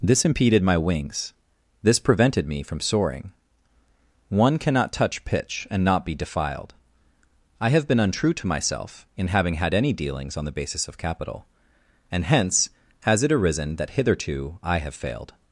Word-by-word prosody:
This 125 +1 +5
impeded 120 - +4
my 90 -2 +4
wings. 80 -3 -3 0.5
This 115 +2 +6
prevented 115 - +3
me 75 -2 -5
from 75 +2 -8
soaring. 100 -1 -1 1.0
One 115 +10 +4
cannot 135 -6 +1
touch - - -1
pitch - - -4
and 95 -2 -1
not 95 -1 +2
be 80 - -4
defiled. - - -5 0.9
I 115 - +1
have 155 0 +4
been 130 -4 +3
untrue 110 - +2
to 100 - -6
myself 75 -6 -3
in 95 - -2
having 90 -3 +1
had 85 0 -1
any 140 +2 +3
dealings 70 - -6
on 75 - -5
the 75 -3 -8
basis - - -3
of - - -16
capital; 80 0 -7 0.6
and 90 -2 -2
hence 90 +1 +4 0.4
has 110 +4 +4
it 150 - +3
arisen 80 - +1
that - - -7
hitherto 70 +5 -1
I 85 -2 0
have 75 -3 -7
failed. 70 - -9
95 Hz, 165 wpm, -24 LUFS, 80-115 Hz, 1.0 s, This